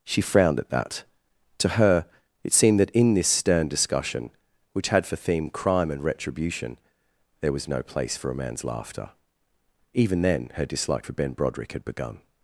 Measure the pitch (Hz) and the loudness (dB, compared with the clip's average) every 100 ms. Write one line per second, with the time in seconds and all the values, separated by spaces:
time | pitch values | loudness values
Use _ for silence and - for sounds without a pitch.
0 | - - - 101 87 67 - 64 - - | -2 -4 4 4 4 2 -2 -4 -4 -12
1 | - _ _ _ _ _ 92 113 104 87 | -16 _ _ _ _ _ 0 4 6 6
2 | - _ _ _ - - 113 104 98 113 | 0 _ _ _ 0 4 6 6 4 4
3 | 120 101 87 - - 85 78 71 - 69 | 4 4 2 0 2 2 2 -2 -2 -2
4 | - 62 60 _ _ _ _ 98 - 98 | -4 -8 -8 _ _ _ _ -6 2 2
5 | - - - 82 78 - 98 92 82 71 | 2 -6 -2 -2 -4 -4 0 0 0 -4
6 | 76 - - 67 82 - 58 62 _ _ | -6 -6 -8 -4 -6 -6 -10 -12 _ _
7 | _ _ _ _ 76 69 71 65 - 69 | _ _ _ _ -4 -2 -4 -6 -4 -6
8 | 62 - 67 64 64 60 60 57 53 - | -6 -6 -6 -6 -6 -6 -8 -8 -10 -12
9 | 50 _ _ _ _ _ _ _ _ 127 | -14 _ _ _ _ _ _ _ _ 0
10 | 110 90 92 76 60 - 73 71 - 65 | 2 2 2 0 -4 -6 -6 -4 -2 -4
11 | - 65 69 64 67 - 58 - - - | -4 -4 -4 -2 -4 -4 -10 -10 -10 -8
12 | 62 50 _ _ | -10 -10 _ _